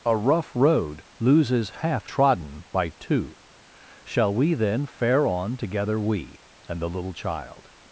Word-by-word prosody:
A 115 -1 +3
rough 145 +9 +1
road 120 - +2 0.2
loses 125 -4 +4
half 160 +8 -3
trodden 85 - +1
by 90 -3 0
two. - - -2 0.7
Shall 105 -4 +1
we, 145 +9 +3
then, 110 +2 0
fare 130 +3 +2
on 90 +7 -2
together 105 -2 -2
we 105 -6 -3 0.3
and 85 -1 -6
the 85 - -2
little 90 +1 -6
child?" - - -8
110 Hz, 145 wpm, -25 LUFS, 90-135 Hz, 0.7 s, loses